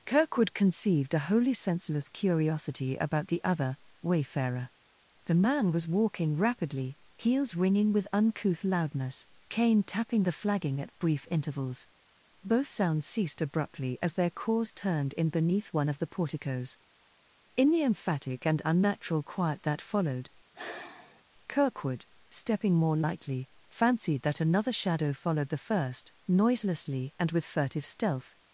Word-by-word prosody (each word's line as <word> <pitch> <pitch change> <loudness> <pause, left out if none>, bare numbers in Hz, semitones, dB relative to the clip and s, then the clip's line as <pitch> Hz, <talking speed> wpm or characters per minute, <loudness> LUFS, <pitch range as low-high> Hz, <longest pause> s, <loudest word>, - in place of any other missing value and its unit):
Kirkwood 275 -4 +3
conceived 180 -7 +3
a 165 - +4
wholly 225 - +3
senseless 170 - 0
curiosity 155 -7 0
about 150 0 -1
the 170 - -1
other 140 -7 0 0.2
wayfarer. 130 -7 -1 0.6
The 170 - +2
man 210 +2 +4
was 165 0 0
walking 185 -4 +1
rapidly, 150 - -1 0.2
heels 250 -3 +1
ringing 200 +4 +3
with 205 -1 +1
uncouth 205 -4 +1
loudness, 150 -9 -1 0.2
cane 225 -2 +4
tapping 225 +2 0
the 180 - +1
flagging 170 -7 -2
at - - -12
brief 155 -5 0
intervals. 140 -5 -3 0.6
Both 230 +7 +2
sounds 160 - +1
ceased 190 -7 0
abruptly 140 -4 -3
as 175 -2 0
their 175 -1 +2
cause 225 +4 -1
turned 150 -8 -2
in 165 -1 +1
beneath 170 +6 0
one 150 -2 +1
of 145 -1 -2
the 165 - -2
porticos. 140 -7 -4 0.8
In 265 +3 +6
the 325 0 +4
emphatic 155 - -2
and 155 -1 +2
unnatural 170 -2 +2
quiet 160 -2 -3
that 150 -1 -1
followed, 145 - -2 1.2
Kirkwood, 190 - 0 0.2
stepping 210 -5 +1
more 160 -1 +3
lightly, 145 -5 -3 0.2
fancied 220 - +2
that 150 -1 0
another 190 +10 +2
shadow 160 -8 +1
followed 150 -1 -2
the 155 - -2
first, 140 - -2 0.2
noiselessly 180 - +2
and 170 -2 0
with 170 -2 +1
furtive 150 -1 -2
stealth. 155 - -1
165 Hz, 135 wpm, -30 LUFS, 145-205 Hz, 1.2 s, In